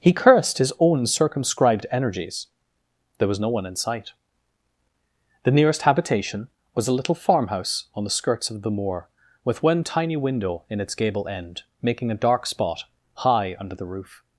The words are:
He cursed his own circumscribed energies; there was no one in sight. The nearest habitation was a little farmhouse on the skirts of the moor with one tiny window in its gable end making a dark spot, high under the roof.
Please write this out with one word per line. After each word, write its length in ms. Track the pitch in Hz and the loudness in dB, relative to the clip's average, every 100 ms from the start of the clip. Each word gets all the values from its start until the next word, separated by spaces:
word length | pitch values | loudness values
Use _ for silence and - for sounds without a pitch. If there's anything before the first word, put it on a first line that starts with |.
He 120 | 175 | 4
cursed 440 | 180 - 247 - - | 6 6 6 4 0
his 160 | 135 - | -2 4
own 260 | 165 151 | 4 4
circumscribed 800 | 117 - 156 143 127 - 127 107 - | 0 0 0 0 -4 4 4 4 -2
energies; 560 | 123 131 92 85 - - _ _ _ _ _ _ _ | -2 -2 -4 -8 -10 -14 _ _ _ _ _ _ _
there 100 | 101 | 0
was 100 | 101 | 0
no 120 | 107 | -2
one 160 | 117 95 | -2 -4
in 100 | 92 | -6
sight. 360 | - 117 - _ _ _ _ _ _ _ _ _ _ _ _ _ | -6 -6 -10 _ _ _ _ _ _ _ _ _ _ _ _ _
The 80 | 127 | 2
nearest 300 | 143 151 151 | 4 4 4
habitation 680 | - 135 - 107 - 104 123 _ _ | 2 2 0 -2 -2 -8 -10 _ _
was 140 | - 117 | -4 0
a 40 | |
little 220 | 127 135 | -2 -2
farmhouse 720 | 170 - 170 120 98 - - - | -2 2 2 2 -4 -6 -8 -8
on 100 | - | -8
the 60 | 104 | -6
skirts 400 | - - 117 - | -4 -2 -4 -6
of 120 | 107 | -8
the 80 | 110 | -6
moor 400 | 101 98 90 - _ _ _ | -4 -4 -6 -10 _ _ _
with 180 | - 117 | -6 0
one 220 | 156 170 | 2 2
tiny 320 | 165 165 165 156 | -2 -2 -2 -2
window 480 | 135 127 95 85 _ | -2 -2 -4 -6 _
in 100 | 107 | -6
its 140 | 98 | -6
gable 340 | - 110 101 101 | -2 -2 -2 -6
end 360 | 95 87 87 _ _ | -8 -10 -16 _ _
making 280 | 120 117 120 | -4 -2 -4
a 40 | |
dark 320 | 107 120 123 - | 0 2 0 -2
spot, 380 | - 92 82 - _ _ - | -4 -4 -4 -12 _ _ -2
high 420 | 127 117 95 90 | 2 2 0 -8
under 160 | 98 92 | -12 -10
the 100 | 90 | -10
roof. 360 | 95 95 - _ | -10 -12 -20 _